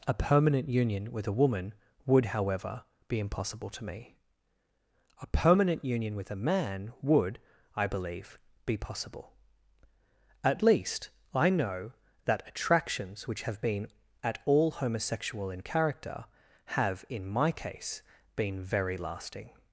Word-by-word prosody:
A -, -, +3 dB
permanent 145 Hz, -2 st, +5 dB
union 115 Hz, -4 st, +1 dB
with 110 Hz, -4 st, -6 dB
a 100 Hz, +1 st, -1 dB
woman 115 Hz, -8 st, +3 dB, 0.3 s
would, 130 Hz, -2 st, +7 dB
however, 100 Hz, -2 st, -2 dB, 0.2 s
be 120 Hz, -, -1 dB
impossible 105 Hz, +1 st, -5 dB
to -, -, -10 dB
me. -, -, -11 dB, 1.1 s
A -, -, -11 dB
permanent 175 Hz, -3 st, +5 dB
union 115 Hz, -4 st, -1 dB
with 100 Hz, -1 st, -7 dB
a -, -, -4 dB
man 115 Hz, -, -1 dB
would, 150 Hz, +2 st, +4 dB, 0.4 s
I 105 Hz, -, +2 dB
believe, 95 Hz, -2 st, -6 dB, 0.3 s
be -, -, 0 dB
possible. -, -, -8 dB, 1.1 s
At -, -, +2 dB
least -, -, +4 dB, 0.3 s
I 180 Hz, -, +6 dB
know 105 Hz, -, -1 dB, 0.3 s
that -, -, +2 dB
attractions 100 Hz, +4 st, 0 dB
which 115 Hz, -, -4 dB
have 110 Hz, -3 st, -5 dB
been 105 Hz, -2 st, -1 dB, 0.3 s
at 115 Hz, -, -2 dB
all 150 Hz, +3 st, +6 dB
homosexual 110 Hz, -6 st, -3 dB
in 90 Hz, 0 st, -9 dB
character 160 Hz, +2 st, -1 dB, 0.5 s
have 95 Hz, -1 st, 0 dB
in 110 Hz, -8 st, -7 dB
my 125 Hz, +11 st, +2 dB
case -, -, -7 dB, 0.4 s
been 100 Hz, -3 st, -2 dB
very 95 Hz, -1 st, -1 dB
lasting. 90 Hz, -, -8 dB
110 Hz, 135 wpm, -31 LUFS, 100-135 Hz, 1.1 s, would